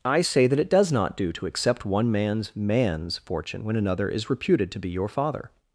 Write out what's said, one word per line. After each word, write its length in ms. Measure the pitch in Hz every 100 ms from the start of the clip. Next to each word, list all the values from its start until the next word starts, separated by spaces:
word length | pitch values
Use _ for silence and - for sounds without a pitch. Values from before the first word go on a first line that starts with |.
"I 180 | 127 151
say 240 | 175 139 127
that 120 | 139
it 120 | -
does 200 | 190 196
not 240 | 131 92
do 160 | - 90
to 140 | 82 92
accept 380 | - 120 120
one 260 | 101 98 120
man's 460 | 104 104 107 104 -
man's 600 | 104 113 113 80 85 -
fortune 460 | - 82 - -
when 160 | 107 113
another 320 | 101 92 101
is 200 | 104 110
reputed 400 | 131 - 165 92
to 80 | 101
be 100 | 92
your 180 | 90 101
father." 440 | - 151 127 - _ _